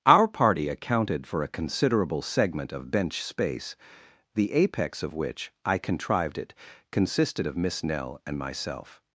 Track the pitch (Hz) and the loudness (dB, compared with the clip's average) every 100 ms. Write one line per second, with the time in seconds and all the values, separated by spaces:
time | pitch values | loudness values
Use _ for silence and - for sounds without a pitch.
0 | 135 175 220 - 117 80 73 73 - 120 | 8 8 6 4 4 4 0 -4 0 2
1 | 110 76 65 85 73 - 78 - 135 117 | 2 -2 -2 -4 -2 -4 -6 0 2 4
2 | 85 78 - - 101 78 67 69 65 107 | 2 -2 -2 0 0 -2 -8 -10 -2 0
3 | 87 - - - 90 60 - - - - | 0 -4 -8 -2 -2 -2 -10 -18 -20 -20
4 | - _ _ 107 101 147 190 - 78 - | -20 _ _ -2 2 2 2 0 -4 -4
5 | 76 78 69 - - _ - 95 - 85 | -8 -4 -4 -6 -14 _ -2 0 0 -2
6 | - 98 80 - - - - - _ - | 2 0 0 -4 -10 -16 -20 -20 _ 0
7 | 95 - 156 - 90 71 90 - 82 76 | 0 2 0 0 -4 -2 -2 -2 -4 -4
8 | 65 69 - 73 67 67 - 65 - - | -6 -10 -8 -6 -6 -6 -8 -8 -12 -20
9 | _ | _